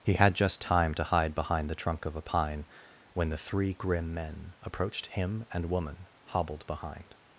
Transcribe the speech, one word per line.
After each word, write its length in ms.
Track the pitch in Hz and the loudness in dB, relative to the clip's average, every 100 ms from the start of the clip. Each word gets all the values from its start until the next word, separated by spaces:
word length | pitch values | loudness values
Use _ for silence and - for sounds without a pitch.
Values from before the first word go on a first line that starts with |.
He 100 | - | 2
had 200 | 92 101 | 6 6
just 280 | 87 98 - | 8 2 2
time 320 | - 87 82 | 4 4 4
to 80 | 78 | 0
hide 320 | 78 87 80 | 2 2 2
behind 360 | 78 76 82 76 | -2 0 0 0
the 60 | 78 | -2
trunk 300 | - 80 80 | -2 -2 -4
of 100 | 78 | -6
a 60 | |
pine 440 | - 85 76 76 76 - - - - | -2 0 0 -4 -10 -18 -20 -20 -8
when 160 | 92 80 | -2 -2
the 80 | 78 | -2
three 360 | - 98 98 | -2 0 0
grim 400 | 90 92 85 82 | -2 0 0 0
men 400 | 82 78 78 80 - | -6 -6 -10 -14 -12
approached 460 | 92 - 98 - - | -12 -4 -2 -2 -6
him 380 | - 92 110 113 | -2 -2 -2 -6
and 180 | 87 85 | -6 -2
woman 360 | 90 78 90 92 - - | -2 -2 -8 -16 -20 -4
hobbled 400 | 90 80 76 - | -4 -2 -6 -8
behind. 500 | 76 78 - - - - | -8 -8 -12 -16 -20 -20